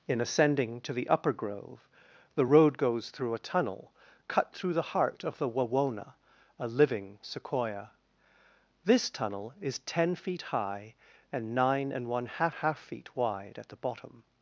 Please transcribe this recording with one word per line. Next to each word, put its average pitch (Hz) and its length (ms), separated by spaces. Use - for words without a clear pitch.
In 123 120
ascending 120 640
to - 120
the 123 140
Upper 160 240
Grove 113 540
the 139 100
road 147 340
goes 117 320
through 117 240
a 113 100
tunnel 120 480
cut - 260
through 180 200
the 160 220
heart - 280
of 156 140
the 139 100
"Wawona," 123 680
a 127 100
living 113 520
Sequoia. 110 720
This 233 240
tunnel 104 500
is 143 200
ten 170 360
feet 180 280
high 104 500
and 117 220
nine 135 380
and 123 160
one 120 200
half 160 260
half 156 280
feet - 400
wide 107 420
at 113 100
the 104 80
bottom. 117 460